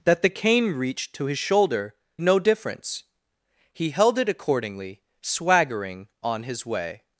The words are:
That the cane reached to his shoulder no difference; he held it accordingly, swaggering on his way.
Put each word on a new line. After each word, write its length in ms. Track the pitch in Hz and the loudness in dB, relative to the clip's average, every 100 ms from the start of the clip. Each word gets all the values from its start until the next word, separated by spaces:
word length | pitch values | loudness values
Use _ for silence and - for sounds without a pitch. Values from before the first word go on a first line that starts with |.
That 180 | - 170 | 4 4
the 80 | 190 | 2
cane 440 | - 214 240 226 | 0 2 2 2
reached 400 | 135 127 - - | -2 -4 -4 -12
to 100 | - | -6
his 120 | 139 139 | -6 -4
shoulder 580 | - 196 196 113 104 _ _ - | 2 2 4 0 -4 _ _ -4
no 180 | 175 190 | 2 4
difference; 680 | 202 214 117 - - - _ _ _ _ _ _ _ | 2 0 -4 -10 -12 -12 _ _ _ _ _ _ _
he 180 | - 165 | -6 -4
held 280 | 143 220 247 | 4 4 4
it 100 | 220 | -2
accordingly, 720 | 180 - 131 107 98 95 95 _ _ | -2 0 0 -2 -10 -12 -14 _ _
swaggering 880 | - - 170 180 147 110 98 92 98 _ | -8 -4 4 4 4 -4 -6 -10 -16 _
on 200 | 117 110 | -4 -4
his 240 | 120 120 117 | -6 -10 -6
way. 360 | 107 85 87 _ | -4 -4 -10 _